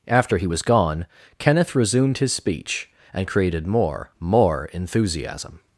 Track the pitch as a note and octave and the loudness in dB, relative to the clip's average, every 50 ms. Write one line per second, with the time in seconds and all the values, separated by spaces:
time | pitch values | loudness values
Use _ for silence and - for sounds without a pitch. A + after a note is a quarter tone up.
0 | _ - A#2 B2 B2 - G#2+ F2 F#2+ F2 E2 D#2+ - - A#2 A2+ F2+ D#2 D#2 E2 | _ 2 2 2 2 2 0 0 0 -2 -2 -2 2 4 4 4 4 2 -2 -6
1 | F#2 _ _ - - - _ _ - D3+ D3 E3+ E3+ - - C3 A#2 G2+ B2 B2 | -8 _ _ -20 -20 -20 _ _ 2 2 4 4 2 0 2 0 0 2 2 2
2 | C3+ C3+ C3 - C#3 B2 - - _ G#2 F2 - - - - - - _ _ _ | 2 2 0 0 -2 -2 -2 -4 _ -4 -4 -4 -6 -8 -8 -10 -10 _ _ _
3 | _ _ - F#2 F#2+ F#2 - G#2 F#2+ F2+ E2 E2 D#2+ F#2 G#2+ A#2 G#2 D#2 C#2+ - | _ _ -6 -6 -6 0 0 2 2 2 0 -2 -4 -2 0 0 0 0 -2 -6
4 | - - _ _ E2+ E2+ G2+ A#2+ A2 F2 D#2 C2 D2 D2 - F2 F2+ - - A2+ | -10 -14 _ _ -2 2 4 4 4 4 2 -2 -6 -8 -8 -8 -8 -2 0 0
5 | A2 F#2+ D#2+ D2+ C#2 D2 D2 - - - - - _ _ _ | 0 0 -2 -6 -8 -8 -10 -12 -14 -16 -18 -20 _ _ _